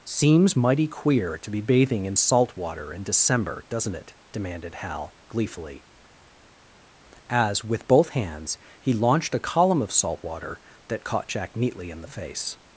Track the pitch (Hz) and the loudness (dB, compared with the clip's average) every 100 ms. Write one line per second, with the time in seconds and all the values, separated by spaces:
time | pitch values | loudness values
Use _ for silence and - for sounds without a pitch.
0 | - - 147 160 190 127 120 139 156 - | -8 2 6 6 6 4 4 2 0 0
1 | 147 135 87 92 - 104 107 127 131 110 | 2 2 0 -6 -6 -4 4 4 6 2
2 | 95 98 - 123 120 - 85 80 76 92 | -2 0 2 2 2 -2 -8 -8 -10 -8
3 | 101 104 - 123 98 107 - 113 107 85 | -2 0 2 2 0 -6 -6 -6 -4 -6
4 | - - - 110 95 85 82 - 92 78 | -12 -20 -12 -8 -6 -8 -10 -10 -8 -8
5 | 76 - - 113 104 - 78 69 - - | -10 -14 -8 -4 -4 -6 -12 -14 -20 -20
6 | - - - _ - - - - - - | -20 -20 -20 _ -20 -20 -20 -20 -20 -20
7 | - - - 123 110 104 107 113 - 131 | -20 -20 -2 0 2 0 -4 -4 6 6
8 | 170 139 92 78 78 - - - - 113 | 6 -2 -4 -8 -10 -12 -14 -6 -2 2
9 | 120 151 - 127 - 165 185 170 107 - | 4 2 0 -4 -2 2 4 4 2 0
10 | 90 78 85 80 78 - - - - 110 | 0 -4 -6 -8 -10 -12 -16 -20 -8 -8
11 | - 113 - 110 90 113 120 - 90 80 | -2 -4 -2 -6 -6 -2 -4 -4 -12 -12
12 | 76 - 78 - - - - | -12 -10 -10 -8 -10 -12 -20